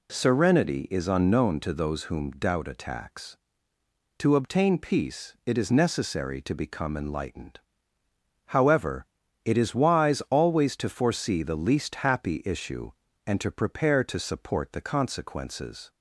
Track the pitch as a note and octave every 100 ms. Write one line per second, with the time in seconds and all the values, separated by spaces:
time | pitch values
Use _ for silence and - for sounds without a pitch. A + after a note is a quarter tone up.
0 | _ - C3+ B2+ F3 F3 D#2+ C#2 - F#2+
1 | E2+ F#2 F2+ A#2 A2+ D2+ - D2+ D#2 D#2
2 | - D#2+ C#2+ C#2 G2 F2 C#2 B1+ - A#1+
3 | - - - - _ _ _ _ _ _
4 | _ _ C#3+ C#3+ C3 F#3 G3 F3 - F3
5 | C#2 - - _ - A#2 G2 B2 E3+ -
6 | A2+ D#2+ C2+ C2+ - D2 D#2 - D#2 D2+
7 | D2 D2 C#2 - D#2+ - _ _ _ _
8 | _ _ _ _ _ C#3 C3+ D#3 D2+ C2
9 | - _ _ _ - A2+ A2+ A2+ D#3 E3+
10 | D3+ C#3 - C#3 E3+ E3 C#3+ - A#2+ -
11 | A#2+ G#2 - F2 D2+ D#2 F2+ C#3+ - -
12 | C#3 B2+ - D#2 G2 E2+ - B1 A1+ _
13 | _ _ - G2+ G2+ - G#2+ - D#3 C#3
14 | B2 F2+ - F#2 - F2 C#2 - - D3
15 | B2+ - C#2 D2 C2 - B1 A1 - _